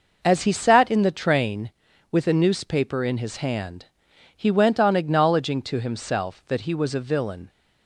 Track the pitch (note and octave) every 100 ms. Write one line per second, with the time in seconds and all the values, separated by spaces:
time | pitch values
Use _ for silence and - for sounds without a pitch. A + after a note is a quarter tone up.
0 | _ _ E3+ F3+ G#3 F#3+ - A#3 B3+ G#3+
1 | F#3+ - F3 D3 A#2 G#2 A2+ _ _ _
2 | _ E3+ E3+ D#3+ F3 G3 - D3+ C3 C3+
3 | B2 B2 A#2 - C#3 A2+ F#2 F2 - _
4 | _ _ _ _ G#3+ G3 G#3+ A#3 G#3 F#3+
5 | D#3 D#3 D#3 E3+ C#3 C3+ - B2+ A#2 A#2
6 | - A2+ F#2 - _ B2+ D#3 D#3+ C#3+ C3+
7 | B2 D3+ A2+ F2+ F2+ _ _ _